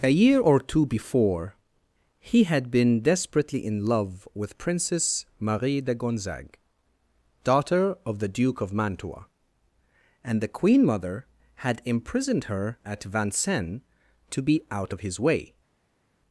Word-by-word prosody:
A 130 - +5
year 235 - +7
or 150 - +6
two 155 +2 +1
before 105 -6 -1 0.6
he 235 -1 +5
had 140 - -1
been 120 -2 +4
desperately 150 - +1
in 105 -1 -3
love 105 -4 -1
with 105 0 -8
Princess 175 -1 0
Marie 125 +6 -1
de 125 -2 -1
Gonzague, 115 -5 -6 0.9
daughter 175 +9 +3
of 110 -2 -5
the 105 -2 -3
Duke 125 +5 0
of 100 -2 -4
Mantua, 105 -4 -5 1.0
and 110 -3 -1
the 110 - -3
Queen 245 - +5
mother 95 +4 -2 0.3
had 120 -2 -3
imprisoned 220 - -2
her 105 +2 -5
at 105 0 -9
Vincennes 105 - -2 0.5
to 135 - -3
be 150 +3 +2
out 100 -1 -5
of 100 -3 -8
his 95 -4 -6
way. - - 0
120 Hz, 135 wpm, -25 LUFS, 105-150 Hz, 1.0 s, year